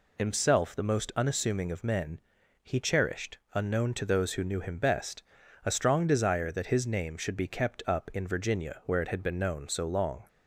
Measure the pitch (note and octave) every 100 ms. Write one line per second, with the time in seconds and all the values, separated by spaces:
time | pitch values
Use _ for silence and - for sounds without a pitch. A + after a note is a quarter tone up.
0 | _ - G#2 - - B2 F2 - G#2 G#2+
1 | - - C3 - A2+ G2 F2+ E2+ A#2 G#2
2 | D#2 E2+ _ _ _ _ - C3 - D#3+
3 | G2+ - - - _ G2+ G#2 A2 A#2+ B2
4 | G2+ F#2+ F#2 - F#2 F#2+ F#2 F2 C#3 G2
5 | - - _ - - - - - B2 D3
6 | E3+ C3+ G#2+ F2 E2 F#2 F2+ B2 B2 G#2+
7 | E2 E2 - F#2 F#2 - B2 - - F2
8 | - G2 F#2 F#2 G#2+ G#2 D#2 - - F2+
9 | E2 F#2 F#2+ F2 F#2+ D#2 C#2+ - E2 F#2+
10 | F2 B1 - _